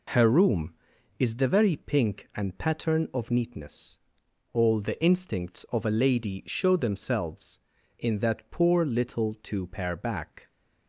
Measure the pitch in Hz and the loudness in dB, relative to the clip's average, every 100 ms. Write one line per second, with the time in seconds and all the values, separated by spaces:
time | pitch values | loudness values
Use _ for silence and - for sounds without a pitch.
0 | - 123 113 135 196 92 78 - _ _ | 0 4 6 6 4 2 -2 -10 _ _
1 | _ _ 123 117 131 190 220 156 - 147 | _ _ -2 0 2 4 2 0 -2 2
2 | 110 98 - - 101 - 160 156 - 160 | 2 -2 -10 -6 -6 -2 -4 -2 0 0
3 | 160 131 113 123 117 - 71 - - - | 0 -4 0 -2 -2 -8 -10 -10 -10 -14
4 | _ _ _ _ _ 117 117 110 104 104 | _ _ _ _ _ 2 2 2 -2 0
5 | 170 180 - 98 87 - - 117 107 107 | 2 2 0 -4 -4 -10 -4 -2 0 2
6 | 135 123 107 95 - - 185 185 117 101 | 2 2 -2 -8 -8 -2 0 2 0 -2
7 | - 117 85 95 - - _ _ _ _ | -2 -2 -2 -8 -12 -14 _ _ _ _
8 | 120 104 113 113 _ - 175 175 156 117 | -2 0 0 -2 _ 0 2 2 2 0
9 | 120 - 110 107 - 101 90 - 90 87 | -2 -2 -2 -4 -6 -4 -4 -4 -4 -4
10 | 117 95 76 - - _ _ _ | -4 -6 -8 -16 -20 _ _ _